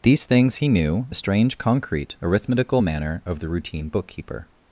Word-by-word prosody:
These 135 +6 +6
things 125 -1 +5
he 150 -1 0
knew 85 - +1
the - - -10
strange 110 +6 +2
concrete 115 - -2
arithmetical 125 +8 0
manner 80 -3 -2
of 90 -4 -6
the 80 - -8
routine 80 -2 -6
bookkeeper. - - -8
100 Hz, 165 wpm, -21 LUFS, 80-125 Hz, -, These